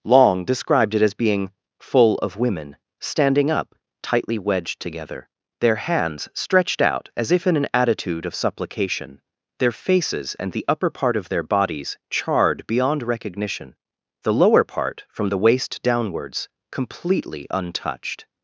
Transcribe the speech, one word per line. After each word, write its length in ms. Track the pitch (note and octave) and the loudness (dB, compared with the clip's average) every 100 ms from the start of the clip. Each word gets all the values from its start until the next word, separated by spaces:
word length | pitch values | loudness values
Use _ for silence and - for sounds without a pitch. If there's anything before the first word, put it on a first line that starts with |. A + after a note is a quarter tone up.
Long 420 | - C3 A#2 F#2 | 6 6 6 4
described 500 | F2 B2+ - C#3 A2 | -2 -4 2 2 2
it 60 | G#2+ | 2
as 120 | G#2+ | 2
being 380 | - A2 G2+ F#2+ _ _ _ | 2 0 0 -4 _ _ _
full 380 | - C3+ A2+ G#2 | 0 6 6 4
of 180 | G2 - | -2 -2
women, 400 | A#2+ F2 D2 - _ _ | -2 -2 -6 -16 _ _
standing 520 | - - C#3 C3+ C#3+ | -6 0 2 4 2
up, 240 | C3 C#2 _ _ _ | 0 -4 _ _ _
tightly 380 | - A#2+ - A2 | -2 -2 0 -2
wedged 400 | F#2+ F#2+ E2 - | 0 -2 -2 -10
together, 500 | F2 D#2+ D#2 C2+ - _ _ _ | -8 -10 -10 -12 -14 _ _ _
their 160 | A#2 | 0
hands 520 | A2 - E3 E2 D2+ - | 0 -2 -2 -2 -4 -10
stretched 480 | - - F#3 F3+ - | -10 0 2 2 0
out 280 | E2+ C2 - | 0 0 -6
as 160 | - A2+ | -6 0
if 140 | F3 | 0
in 100 | F#3 | 2
an 120 | D#3+ C#3+ | 0 0
attitude 540 | B2 A#2+ G#2+ F#2+ E2 | 0 2 0 -2 -4
of 80 | E2+ | -4
supplication, 880 | - A2 - F2+ - G2 - C#2+ C2+ _ _ _ _ | -4 -4 -4 -8 -2 -2 -4 -8 -16 _ _ _ _
their 120 | B2 | -2
faces 640 | - - F#3 E3 D2 C#2 - | 0 0 0 0 -6 -8 -6
and 140 | G2 | -6
the 120 | A2+ - | -4 -2
upper 220 | D3+ F3 | 0 -2
part 260 | - C3 | -2 -2
of 140 | A2+ F#2 | -2 -2
their 140 | F2+ | -4
bodies 560 | D#2 G2+ F#2+ D2+ C#2+ - _ | 0 0 2 -2 -8 -14 _
charred 560 | - - C#3+ F2+ F#2 | -6 -2 2 2 0
beyond 380 | - A#2 C3 D3+ | -2 -2 0 -2
recognition, 720 | A#2+ A#2 G#2 F2 G#2 - C2+ _ _ _ _ _ | -4 -4 -6 -6 -6 -6 -12 _ _ _ _ _
the 100 | A2 | 0
lower 300 | A2+ F#3+ G#3 | 4 6 6
part, 420 | - - C2+ - - | 4 -2 -4 -6 -14
from 220 | - G#2 | -4 -2
the 80 | F#2+ | 4
waist 460 | A2 B2+ - - | 4 2 -4 -4
downwards, 640 | B2 A#2+ A2 E2 C#2+ - - _ _ | 0 0 -2 -4 -6 -10 -12 _ _
completely 760 | - B2 - F3 F#3+ - D2+ C#2+ | -8 -8 -6 -4 -4 -6 -12 -6
untouched. 760 | F#2+ F2 - - B1+ - - - _ | -6 -4 -6 -6 -6 -10 -12 -16 _